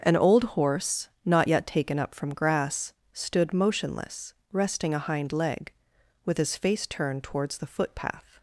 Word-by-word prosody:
An 170 +1 +6
old 205 +8 +8
horse, 150 -8 0 0.2
not 170 -2 +5
yet 160 -1 +3
taken 145 -2 -1
up 140 - -4
from 145 -2 -6
grass, 150 -1 0 0.2
stood 170 -3 0
motionless, 195 +3 -1 0.2
resting 190 -5 0
a - - 0
hind 145 -1 -3
leg, 160 0 -2 0.5
with 170 - 0
his 155 -2 +1
face 205 +3 0
turned 135 -3 -4
towards 140 0 -4
the - - -8
footpath. - - -6
155 Hz, 155 wpm, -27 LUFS, 145-180 Hz, 0.5 s, old